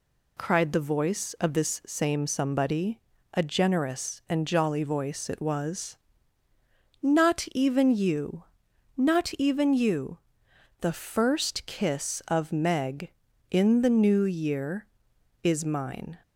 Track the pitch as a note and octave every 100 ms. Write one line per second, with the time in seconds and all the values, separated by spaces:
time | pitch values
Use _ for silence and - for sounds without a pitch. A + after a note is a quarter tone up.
0 | _ _ _ - - E3+ E3 E3 D3 D3+
1 | D#3 G#3 - - E3 D3+ D3+ - - -
2 | D3+ D3 D3 - C#3 C#3 C3+ D#3 F#3+ A3+
3 | _ _ _ - D3+ - F#3 F3+ C#3 C3
4 | - - _ D#3+ D#3 E3+ D#3 D3+ D3 D3
5 | C#3 D#3 - - D#3 D3 D3 F#3+ - -
6 | _ _ _ _ _ _ _ _ _ _
7 | C#4 D4 E4 E4+ - B3+ C4+ B3+ C4 A3
8 | F#3+ D3+ C#3+ E3 _ _ _ _ _ -
9 | C4+ E4+ F4 - C#4 C#4 C#4+ C4 A#3 D#3+
10 | C3 E3+ _ _ _ _ _ _ F3 D#3+
11 | - - A#3 D4+ - - - - F#3+ C#3+
12 | - - - E3 D#3 D#3 E3 E3 C3 C#3+
13 | E3+ _ _ _ _ F3+ G#3 A#3+ B3 A#3
14 | G#3 G3+ G3 E3+ D3+ C#3+ C#3 F#3+ - _
15 | _ _ _ _ F3 D#3 D#3 D3 C3 -
16 | D#3+ E3+ _